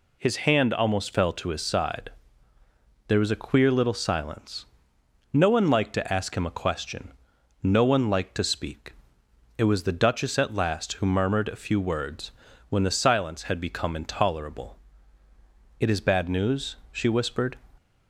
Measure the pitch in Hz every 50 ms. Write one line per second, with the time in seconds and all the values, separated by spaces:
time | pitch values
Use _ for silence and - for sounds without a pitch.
0 | _ _ _ _ - 127 - - - 151 151 147 135 117 - - 117 110 104 101
1 | - - - 107 95 87 - - - 87 80 76 - - - 95 80 78 - -
2 | - - - - _ _ _ _ _ _ _ _ _ _ _ _ _ _ _ _
3 | _ - 110 104 107 104 110 - - - - 135 131 135 131 127 123 120 113 -
4 | - - 87 80 73 76 - - - - - - - _ _ _ _ _ _ _
5 | _ _ _ _ _ _ - 139 175 202 233 233 202 160 127 113 104 - - 107
6 | - - 98 92 - - - 101 87 82 - - - 92 82 - - - - -
7 | - - - _ _ _ _ _ _ _ _ _ - 95 98 110 120 127 139 135
8 | 127 107 101 95 90 - _ - 95 - - - - 71 - - _ - - -
9 | _ _ _ _ _ _ _ _ _ _ _ - 113 107 104 95 - 98 87 85
10 | - - 131 - - 131 - - 135 - 110 101 90 82 78 78 - - - -
11 | 104 95 95 95 95 95 104 107 104 - 82 - - - 107 101 95 90 82 76
12 | 71 71 80 - - - - - - - - _ - _ - 101 95 92 - -
13 | - 135 120 107 90 80 82 - - - 95 85 87 82 - - - 85 80 80
14 | 80 - - - 107 98 82 78 76 76 73 67 64 - - - - - - -
15 | _ - _ _ _ _ - - - _ _ _ _ _ _ - 113 113 107 95
16 | - 104 95 92 87 87 90 92 98 117 135 139 - - - - - - - -
17 | - 120 110 120 120 - - - 123 127 - - - - - - _ _ _ _
18 | _